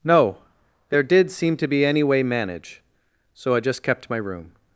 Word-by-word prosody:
"No; 160 - +4 0.5
there 145 0 +3
did 185 +6 +4
seem 165 -3 -1
to 155 - -2
be 145 0 +2
any 150 +1 +2
way 135 -2 +2
manage, 110 - -5 0.5
so 125 -1 -2
I - - +3
just 125 +1 -4
kept 130 -1 -3
my 120 - -3
room. 90 -6 -10
130 Hz, 190 wpm, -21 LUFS, 115-150 Hz, 0.5 s, No